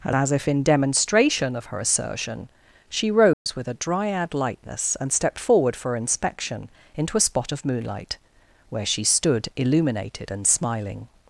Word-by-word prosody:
As 135 - 0
as 135 +1 +2
if 140 0 -1
in 140 -1 +1
demonstration 140 - +3
of 120 0 -9
her - - -9
assertion - - -1 0.4
she 220 - -1
rose 210 -7 +4
with 130 -1 -9
a 125 - -5
dryad 180 - -3
lightness 130 -6 -2
and 135 0 -5
stepped 135 - +1
forward 130 - +3
for 125 -1 -5
inspection 115 0 -3 0.3
into 160 +8 -2
a 215 - +6
spot 130 +2 -2
of 145 0 -7
moonlight, 125 -4 -5 0.5
where 110 -2 -6
she 105 - 0
stood 110 +1 +3
illuminated 130 -8 -1
and 100 0 -8
smiling. 115 +2 +1
135 Hz, 160 wpm, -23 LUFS, 120-155 Hz, 0.5 s, a